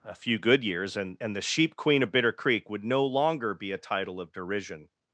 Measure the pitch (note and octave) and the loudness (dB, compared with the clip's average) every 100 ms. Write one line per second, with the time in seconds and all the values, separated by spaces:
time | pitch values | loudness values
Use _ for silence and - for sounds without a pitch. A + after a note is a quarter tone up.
0 | A2 F2+ A#2+ A2+ A2 C3+ A2+ F2 F#2+ G2+ | -14 -8 -2 0 4 4 4 -2 -2 -4
1 | F#2+ F2+ A2+ G2+ - - D#3+ - D3+ C#3+ | -6 -6 -6 -4 -2 0 0 2 2 4
2 | A#2+ B2+ A#2 - C#3 A2 G2+ G#2 G#2+ C3 | 4 4 2 2 0 0 -2 -8 0 0
3 | C#3 C3 D3+ D#3+ A2+ F#2 G2+ F#2+ - G2 | 2 2 0 0 -4 -4 -6 -8 -4 -4
4 | F#2+ F#2 F2 - F2+ G2+ F#2+ D#2+ D2+ _ | -4 -8 -10 -10 -4 -4 -6 -14 -16 _
5 | _ | _